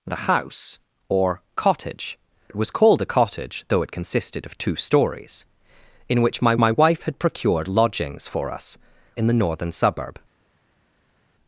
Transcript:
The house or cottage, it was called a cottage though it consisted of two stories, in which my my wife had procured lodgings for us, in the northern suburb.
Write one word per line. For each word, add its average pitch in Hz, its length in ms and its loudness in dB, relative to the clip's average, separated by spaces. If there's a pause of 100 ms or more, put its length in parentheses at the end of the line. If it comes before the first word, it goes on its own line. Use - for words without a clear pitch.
The - 200 -6
house - 520 -2 (280)
or 92 340 0 (140)
cottage, - 600 -2 (300)
it - 80 -20
was 110 160 0
called 208 320 4
a - 40 -2
cottage - 640 -2
though 92 140 2
it - 80 -6
consisted - 560 -4
of - 100 -18
two 87 180 -2
stories, - 720 0 (640)
in 120 140 2
which - 180 0
my 117 160 4
my 113 140 4
wife 156 320 2
had - 160 -8
procured 90 500 0
lodgings 95 580 0
for 71 240 -6
us, - 280 -4 (340)
in 113 140 -2
the 117 60 2
northern 87 380 0
suburb. - 480 -2 (1300)